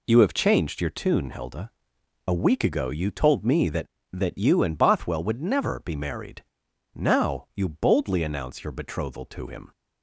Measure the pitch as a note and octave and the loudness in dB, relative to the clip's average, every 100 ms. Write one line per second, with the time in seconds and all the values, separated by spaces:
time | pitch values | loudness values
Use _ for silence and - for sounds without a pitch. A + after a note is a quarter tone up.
0 | - A#2 G2 - G3 F#3+ D2+ - E2 - | 6 8 8 4 2 4 2 -2 -4 -2
1 | F#3 D#3 C2+ - B1+ B1+ A2 _ _ _ | 0 0 -2 -8 -10 -8 -10 _ _ _
2 | _ _ - F2+ G#2 B3+ F#2 D#2 C2 D2+ | _ _ -4 0 2 2 0 0 -2 -2
3 | F#2+ - D3+ A#2+ G#2+ D#3+ F#2 D#2+ - _ | -4 2 2 4 2 2 2 -2 -6 _
4 | _ F#2 F#2 - A2+ F3+ F#2 D#2+ D3 G#3 | _ -4 -4 0 2 2 0 2 2 2
5 | - D#2+ F2+ A#2 E3+ C#4 A3+ B2 - D3+ | -2 -2 -2 -4 -2 -2 -2 -6 -6 -4
6 | C#3+ A#2 G#2+ - _ _ _ _ _ D#2 | -6 -8 -12 -16 _ _ _ _ _ -4
7 | G#2 C4 E2+ C#2 - - F#2 D2+ B2 C4 | 0 0 0 -4 -8 -4 -4 0 2 2
8 | C#3 F#2 D#2 D2 B1+ - D2+ C2+ D2 - | 2 0 0 -4 -6 -8 -8 -8 -8 -6
9 | C#2+ C2 C2 - B1 A#1 G1+ _ _ _ | -6 -6 -12 -10 -10 -12 -16 _ _ _